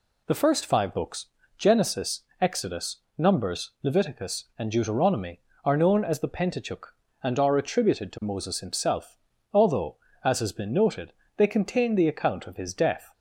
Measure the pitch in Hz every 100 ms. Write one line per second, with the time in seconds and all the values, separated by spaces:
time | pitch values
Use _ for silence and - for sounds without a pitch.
0 | _ _ - 151 302 - - 120 98 -
1 | 82 - - _ _ _ 190 226 175 -
2 | 87 - _ _ 180 - 95 85 - -
3 | _ - 170 170 98 87 - _ 139 156
4 | 156 - - - - - 113 117 110 110
5 | 185 147 90 87 _ _ - 143 175 208
6 | 196 151 156 - 180 135 - - - _
7 | _ _ 131 123 139 143 143 - 214 -
8 | 95 - 104 98 92 - 92 - 165 92
9 | - _ _ _ _ 202 214 123 78 -
10 | _ _ 131 127 113 - 104 147 220 -
11 | 80 _ _ - 202 214 190 254 240 214
12 | 160 143 147 90 - - 92 - 160 -
13 | - _